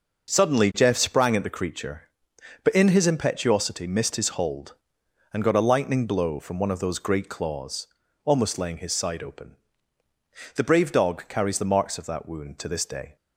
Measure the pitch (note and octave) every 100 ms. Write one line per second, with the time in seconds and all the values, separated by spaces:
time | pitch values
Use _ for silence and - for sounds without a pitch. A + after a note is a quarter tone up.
0 | _ _ - - F#3+ C3 G2+ - B2 A#2
1 | - C3 B2 A2 F#2 - F2 - D2 D2+
2 | _ _ _ _ - - - F#3+ G3 F#3
3 | E3+ D#3+ C3+ - B2 G#2 - - F2+ G2
4 | A2+ - G#2 - E2+ C#2 C#2+ _ _ _
5 | _ _ _ G#2+ G#2+ G#2 A2+ C3 - C3
6 | A2+ F#2+ E2+ D2 - F2+ G2 F2+ F#2+ F2
7 | - G2 F#2+ - E2 D2 C2 - - _
8 | _ _ - C#3 G#2+ - F2 E2 F2 -
9 | F2+ E2 C#2+ - - _ _ _ _ _
10 | _ _ _ - - - A#2+ E3+ D#3+ C3+
11 | F2+ F2 - A#2+ G2+ G2 G2 G2 F#2+ -
12 | F2 D#2+ - E2 D2 C#2+ - D2+ - C#2
13 | C#2+ _ _